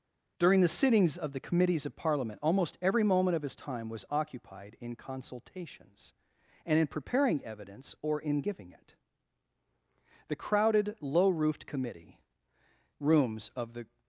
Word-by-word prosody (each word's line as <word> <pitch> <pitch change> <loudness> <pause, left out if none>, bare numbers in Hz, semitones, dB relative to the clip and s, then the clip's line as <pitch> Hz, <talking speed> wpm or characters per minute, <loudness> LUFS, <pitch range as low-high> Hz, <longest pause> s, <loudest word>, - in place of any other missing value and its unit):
During 185 +2 +6
the 175 - +5
sittings 210 - +4
of 150 -2 -6
the 135 - -6
committees 175 -4 +1
of - - -9
Parliament, 140 - -2
almost 170 +2 +1
every 195 +5 +3
moment 185 -3 +3
of 160 - -2
his 140 - -5
time 120 -5 -7
was 110 -3 -8
occupied 125 -9 -6
in 120 0 -8
consultations, 125 - -12 0.5
and 155 -1 +3
in 160 - +3
preparing 245 - 0
evidence 105 +3 -11
or 150 -1 -1
in 145 -2 -1
giving 135 - -7
it. - - -27 1.3
The - - -3
crowded, 210 0 +2
low 165 +7 +3
roofed 155 -4 -1
committee 125 - -7 0.8
rooms 140 -8 +2
of 120 -2 -7
the 120 -2 -9
150 Hz, 145 wpm, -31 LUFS, 120-180 Hz, 1.3 s, During